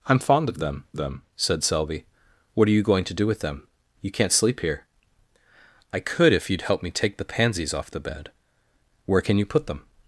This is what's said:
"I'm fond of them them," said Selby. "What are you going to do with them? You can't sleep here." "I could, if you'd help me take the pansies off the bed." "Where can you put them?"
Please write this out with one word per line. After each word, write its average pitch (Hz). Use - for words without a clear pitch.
"I'm 131
fond 143
of -
them 71
them," 67
said 80
Selby. 78
"What 110
are 104
you 107
going 95
to -
do 104
with 110
them? 73
You 98
can't 95
sleep 117
here." 80
"I 95
could, 165
if -
you'd 92
help -
me 87
take -
the 95
pansies 95
off 71
the -
bed." 71
"Where 95
can 101
you 101
put -
them?" 76